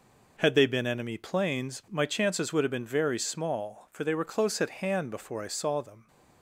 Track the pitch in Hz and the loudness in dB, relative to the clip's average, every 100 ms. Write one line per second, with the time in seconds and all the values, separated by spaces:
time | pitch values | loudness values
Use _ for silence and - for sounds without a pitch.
0 | _ _ _ - 156 139 135 127 120 120 | _ _ _ 2 4 6 6 4 0 -2
1 | 117 113 - 185 190 131 131 131 _ 160 | -4 -8 -4 -2 0 -2 -4 -10 _ -2
2 | 147 - 202 180 151 160 139 127 117 139 | 0 2 2 2 0 2 2 0 0 0
3 | 156 117 - - 160 123 104 - - - | 2 0 -4 -4 -2 -2 -4 -10 -20 -4
4 | 151 160 160 - 214 - 156 - 190 190 | -2 0 -2 0 0 2 -2 -2 -2 -2
5 | 135 107 - 113 104 - 151 147 120 110 | -2 -8 -6 -6 -6 -4 -2 -2 -4 -18
6 | _ _ _ _ | _ _ _ _